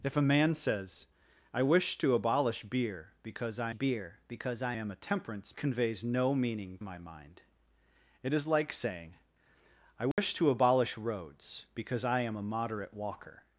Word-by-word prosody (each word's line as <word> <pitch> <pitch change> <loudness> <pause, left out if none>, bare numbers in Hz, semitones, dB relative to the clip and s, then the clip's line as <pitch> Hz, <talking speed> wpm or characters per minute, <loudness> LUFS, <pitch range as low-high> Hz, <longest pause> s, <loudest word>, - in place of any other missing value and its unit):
If 140 +1 -2
a - - +6
man 145 +3 +6
says, 100 - -2 0.5
"I 130 - +1
wish 175 +7 +5
to 135 -6 +4
abolish 115 0 +2
beer 105 -6 -3
because 115 0 -6
I 115 -1 -2
beer 110 -6 -2
because 125 +1 -5
I 125 -1 -1
am 110 -2 -5
a 100 - -7
temperance 115 - -5
conveys 120 -6 -1
no 125 +2 +2
meaning 110 -8 -2
my 90 -3 -10
mind. 80 -1 -17 0.8
It 130 +4 0
is 150 0 +2
like 155 -1 +2
saying, 85 -7 -3 0.8
"I 120 - -4
wish 195 +10 +1
to 165 -4 +4
abolish 125 -1 +5
roads 100 -10 -7
because 115 +2 -3
I 125 0 +2
am 115 -3 -2
a 105 - -6
moderate 110 -1 -4
walker." 105 -1 -9
115 Hz, 165 wpm, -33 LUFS, 105-130 Hz, 0.8 s, a